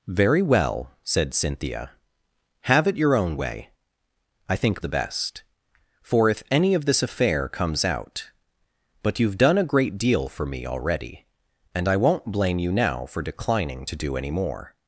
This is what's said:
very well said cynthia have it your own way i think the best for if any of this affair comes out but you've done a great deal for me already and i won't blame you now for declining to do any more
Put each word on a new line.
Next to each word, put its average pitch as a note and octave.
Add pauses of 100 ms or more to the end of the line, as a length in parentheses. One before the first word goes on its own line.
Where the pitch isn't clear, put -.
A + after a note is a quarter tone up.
very G2+
well D2 (120)
said C#2+
cynthia B1+ (680)
have D3
it G3
your D3
own F2
way A#1+ (800)
i F#2+
think G#2+
the -
best - (580)
for A2+
if G#2+
any F3+
of D3+
this C#3+
affair E2+
comes E2+
out C#2+ (720)
but G#2+
you've G2+
done D3
a G3
great C3+
deal G#2+
for -
me B1+
already B1+ (480)
and F2+
i F#2+
won't C#3
blame F#2+
you F2
now D#2
for -
declining D2
to -
do C#2+
any C2+
more D2 (140)